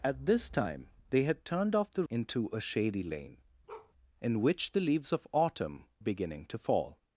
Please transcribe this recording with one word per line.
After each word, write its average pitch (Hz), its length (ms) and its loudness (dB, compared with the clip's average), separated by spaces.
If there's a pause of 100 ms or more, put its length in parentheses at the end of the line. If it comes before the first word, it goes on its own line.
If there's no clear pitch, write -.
At 135 220 -2
this 233 240 2
time 76 380 -2 (240)
they 131 120 6
had 156 220 0
turned 202 300 0
off 208 160 2
the 190 180 -2
into 117 420 -2
a 107 80 -4
shady 104 420 0
lane, 76 380 -8 (800)
in 113 220 0
which 160 300 2
the - 80 0
leaves 151 320 0
of - 200 -2
autumn 87 540 0 (120)
beginning 90 480 -4
to - 120 -8
fall. 78 420 0 (160)